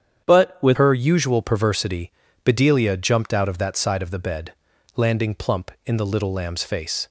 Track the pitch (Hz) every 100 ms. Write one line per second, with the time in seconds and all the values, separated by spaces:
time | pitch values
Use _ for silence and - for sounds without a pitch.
0 | _ _ - 180 - - 135 127 139 131
1 | 135 175 135 120 - 107 107 101 98 87
2 | 87 _ _ _ - 113 143 139 110 95
3 | - 117 110 104 98 90 95 - - 98
4 | 87 95 92 80 82 _ _ _ _ -
5 | 117 110 110 104 - 98 - - - 113
6 | 104 104 98 95 87 85 - 92 78 -
7 | -